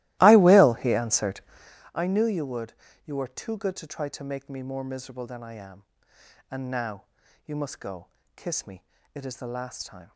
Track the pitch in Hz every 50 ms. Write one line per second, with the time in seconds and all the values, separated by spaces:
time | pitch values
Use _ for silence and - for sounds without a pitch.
0 | _ _ _ _ - 208 226 214 175 175 196 208 160 123 117 - - 123 110 110
1 | 120 113 - - 110 98 95 - - _ - - - - - - - - - -
2 | 175 185 190 208 226 233 208 170 147 131 123 120 113 113 _ _ - - _ _
3 | _ - 147 139 135 123 _ - - - 226 208 - 196 180 - - 147 - -
4 | 151 143 - - 143 139 139 139 _ - 135 131 127 131 135 135 131 131 131 131
5 | 127 - 120 127 123 113 127 120 117 117 113 107 98 95 95 98 _ _ _ _
6 | _ _ _ _ - - - - _ _ 135 131 131 127 127 123 120 110 104 98
7 | _ _ _ _ _ _ _ _ _ - 151 147 147 139 - - - 104 95 87
8 | 87 _ _ _ _ _ _ - - 180 - - - 107 95 92 _ _ _ _
9 | _ _ _ 143 131 131 - - 131 120 120 123 127 123 - - - - - 90
10 | 90 104 _